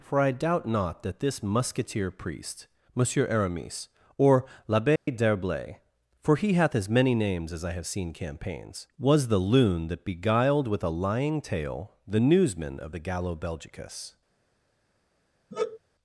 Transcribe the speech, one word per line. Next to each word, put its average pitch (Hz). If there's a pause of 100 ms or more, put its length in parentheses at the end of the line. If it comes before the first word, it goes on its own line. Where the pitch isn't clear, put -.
For -
I 139
doubt 156
not 104
that 92
this 139
musketeer 107
priest, - (280)
Monsieur 127
Aramis, 87 (300)
or 135 (220)
l'Abbé 120
d'Herblay 92 (420)
(for 156
he 202
hath 170
as 98
many 123
names 92
as 85
I 87
have 85
seen 87
campaigns), 73 (120)
was 135
the 104
loon 95
that 82
beguiled 117
with 101
a 87
lying 113
tale 76 (120)
the 104
newsman 110
of 78
the 87
"Gallo 90
Belgicus." - (1900)